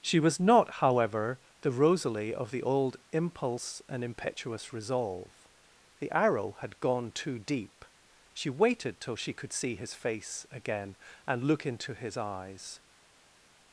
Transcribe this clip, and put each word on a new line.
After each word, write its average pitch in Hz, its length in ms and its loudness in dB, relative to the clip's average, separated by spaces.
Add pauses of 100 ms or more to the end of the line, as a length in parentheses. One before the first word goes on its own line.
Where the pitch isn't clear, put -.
She - 180 4
was 156 200 4
not, 214 360 8
however, 117 640 4 (220)
the 147 100 0
Rosalie 123 640 4
of 113 180 -6
the 127 120 -4
old 135 340 2 (160)
impulse 160 760 -4
and 127 140 -6
impetuous - 680 -6
resolve 110 580 -4 (720)
the 143 120 -6
arrow 135 480 2
had 113 200 -10
gone 123 320 0
too 127 260 -6
deep; 110 460 -6 (480)
she - 160 -6
waited 147 540 0
till 120 140 -6
she - 180 -6
could - 180 -10
see 123 240 -4
his - 160 -10
face - 580 -6
again 101 460 -6 (320)
and 123 160 0
look 147 220 2
into 120 260 -6
his 110 240 -8
eyes. 95 640 -8 (920)